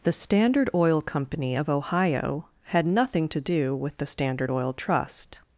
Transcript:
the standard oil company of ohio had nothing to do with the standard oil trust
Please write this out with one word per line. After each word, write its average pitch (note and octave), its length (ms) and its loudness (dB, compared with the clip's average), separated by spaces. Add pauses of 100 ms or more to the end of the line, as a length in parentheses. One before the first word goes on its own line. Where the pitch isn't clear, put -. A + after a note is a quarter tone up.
the E3+ 80 2
standard A#3+ 600 2
oil E3 300 4
company C#3 520 -4
of D3 140 -2
ohio D3 800 0 (160)
had E3 240 2
nothing F3+ 420 2
to D#3+ 100 -2
do C#3 360 0
with C#3 220 -6
the C#3+ 100 -4
standard C3 440 -2
oil C3 240 0
trust - 680 -4 (160)